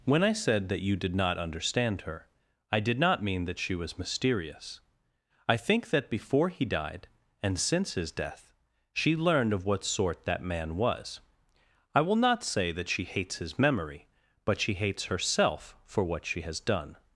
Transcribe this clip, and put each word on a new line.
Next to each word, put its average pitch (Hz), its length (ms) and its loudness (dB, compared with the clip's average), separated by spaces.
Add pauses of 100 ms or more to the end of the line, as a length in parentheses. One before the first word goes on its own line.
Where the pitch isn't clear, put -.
When 151 200 4
I 214 100 4
said 107 360 2
that 90 120 0
you 98 140 2
did 90 180 -2
not 90 240 2
understand 87 640 -2
her, 80 260 -10 (440)
I 110 80 2
did 117 180 0
not 170 260 2
mean 92 220 0
that 87 140 -6
she - 160 -2
was 85 240 -6
mysterious. 90 800 -4 (680)
I 113 100 4
think 220 340 0
that 143 180 0
before 139 400 2
he 175 160 -2
died, 82 420 -4 (360)
and 95 160 2
since 185 340 0
his 82 180 -2
death, - 400 -8 (420)
she 156 220 2
learned 156 380 4
of 95 120 -2
what 98 200 0
sort 90 400 0
that 90 160 -2
man 82 340 -4
was. - 460 -2 (720)
I 143 80 6
will 185 140 2
not 240 280 2
say 90 280 0
that 85 180 -4
she - 140 -2
hates 92 320 -4
his 82 240 -6
memory, 92 480 0 (360)
but 104 160 2
she - 140 0
hates 98 320 -2
herself - 680 0 (100)
for - 180 0
what 82 220 -2
she - 160 -4
has 80 180 -6
done." 80 380 -2 (180)